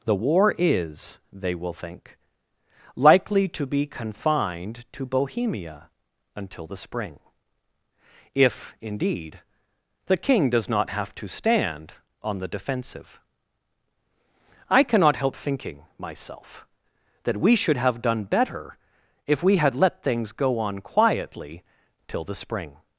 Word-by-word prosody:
The 110 -3 +3
war 160 - +3
is, 85 - -1
they 95 -2 -4
will 90 0 -6
think, 85 +1 -14 0.8
likely 190 - +6
to 150 -4 -4
be 140 +2 0
confined 115 - -3
to 135 - -6
Bohemia 130 - -3 0.5
until 95 -5 -10
the - - -9
spring; - - -7 1.1
if 130 -5 +2
indeed 105 -7 -4 0.7
the 190 - +4
king 185 - +3
does 115 -5 +1
not - - 0
have - - -5
to - - -10
stand 80 0 -1 0.3
on 105 -3 -4
the 95 - -5
defensive. 125 +8 -7 1.5
I 260 - +9
cannot 185 - +4
help 135 0 -1
thinking, 130 - -6 0.2
myself, - - -11 0.6
that - - -1
we 210 - +6
should 165 - +2
have 125 -1 +1
done 115 -3 0
better 95 - -2 0.5
if 150 +1 +1
we 195 +2 +6
had 150 -7 +3
let 185 +6 +2
things 115 -3 -2
go 130 -2 0
on 100 -3 -3
quietly 85 -4 0 0.5
till 80 - -5
the 100 - -7
spring. 85 -9 -7
120 Hz, 130 wpm, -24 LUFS, 95-150 Hz, 1.5 s, I